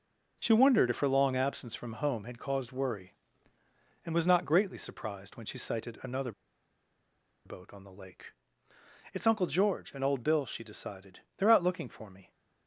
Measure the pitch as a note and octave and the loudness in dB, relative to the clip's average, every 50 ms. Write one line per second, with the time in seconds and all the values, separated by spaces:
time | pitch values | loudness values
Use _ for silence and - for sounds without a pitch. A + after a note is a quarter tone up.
0 | _ _ _ _ _ _ _ _ - - A3+ A3 B3+ C#4 C4 F3 C3 A#2 A#2+ - | _ _ _ _ _ _ _ _ 2 4 6 6 8 6 6 6 4 4 2 0
1 | D3 C3+ C3 C3+ C#3 C3+ C3 C3 C3 C#3 - - - A#2 - - - A#2 A2 - | 0 2 4 4 4 4 2 2 0 0 -2 -4 -8 -8 -8 -8 -8 -8 -6 -2
2 | D3 D3 B2+ A2 G2+ A#2+ B2 A#2+ - C#3 C#3 C3+ B2+ A#2 B2+ C3 C3+ C3 A2+ G2 | -2 -2 -2 -2 -6 -8 -12 -8 -4 -2 -2 -2 -2 -4 -4 -2 -2 -2 -2 -4
3 | F#2 - _ _ _ _ _ _ _ _ _ _ _ _ _ _ _ _ _ _ | -8 -16 _ _ _ _ _ _ _ _ _ _ _ _ _ _ _ _ _ _
4 | _ E3+ D#3+ E3+ D#3+ F3 F3+ F3 - - D3+ F#3 G#3 F#3 C3+ G#2 - - - - | _ -2 0 2 4 4 4 4 4 4 4 4 4 2 -4 -6 -6 -6 -8 -6
5 | - A2 G2+ F#2+ G2 - - - A2 - - B2 - - B2+ A2+ G#2+ A#2 A2+ - | -6 -6 -6 -6 -10 -12 -10 -10 -10 -8 -6 -6 -2 -2 -2 -2 -2 -6 -8 -8
6 | - B2 B2+ C3+ C3+ B2 G2+ _ _ _ _ _ _ _ _ _ _ _ _ _ | -8 -4 -4 -2 -4 -4 -6 _ _ _ _ _ _ _ _ _ _ _ _ _
7 | _ _ _ _ _ _ _ _ _ F#2+ G#2 F#2 F2+ - G#2 G2 F#2+ G2 F#2 G2+ | _ _ _ _ _ _ _ _ _ -14 -14 -12 -12 -14 -16 -16 -14 -16 -14 -14
8 | F#2+ F#2 - - - - _ _ _ _ _ _ _ _ - - - - - - | -14 -14 -14 -18 -20 -20 _ _ _ _ _ _ _ _ -20 -20 -20 -20 -20 -20
9 | - - - F3+ - A3+ A3 - F#3 D3 C#3 E3 G3+ G#3 E3 G2+ F2+ - - C3+ | -20 -10 -8 0 2 2 2 2 0 0 2 2 2 2 2 -2 -8 -12 -6 -2
10 | C3+ C#3 C#3+ B2+ A2+ D3+ D#3+ D3+ C3+ - - - A2+ A2 G2+ - - G#2+ G2 F#2+ | 0 0 0 2 2 2 2 2 0 -4 -8 -10 -8 -6 -6 -6 -6 -6 -8 -10
11 | F#2 G2 F#2 - _ _ _ - F#3+ A3 A3+ G3 E3+ F3+ F3+ - D3 B2 - - | -14 -18 -20 -20 _ _ _ 2 6 6 6 6 6 2 -2 -2 -10 -10 -10 -12
12 | A2+ G2+ F#2 F#2+ F#2 _ _ _ _ _ _ _ _ | -14 -14 -14 -18 -20 _ _ _ _ _ _ _ _